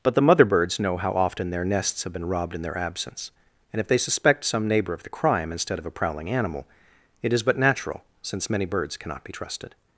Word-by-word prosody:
But 130 -2 +2
the 135 - +5
mother 170 +6 +9
birds 90 -2 +2
know 95 -4 0
how 95 +1 -2
often 90 -1 0
their 90 0 -3
nests 100 0 0
have 95 - -9
been 85 -2 -7
robbed 85 -1 -3
in 85 - -7
their 85 +1 -6
absence, 85 -1 -6 0.4
and 110 - -4
if 110 - -2
they 125 - +5
suspect 145 +3 +3
some 110 -1 0
neighbor 110 -5 +1
of - - -10
the - - -13
crime 80 0 0
instead 85 - -3
of - - -14
a - - -7
prowling 80 0 -4
animal 100 - -2 0.6
it 115 - -1
is 120 -1 +2
but - - +2
natural, 135 0 +2 0.2
since 95 - -5
many 100 -3 0
birds 85 - -3
cannot - - -10
be - - -14
trusted. - - -9
95 Hz, 235 wpm, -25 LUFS, 85-115 Hz, 0.6 s, mother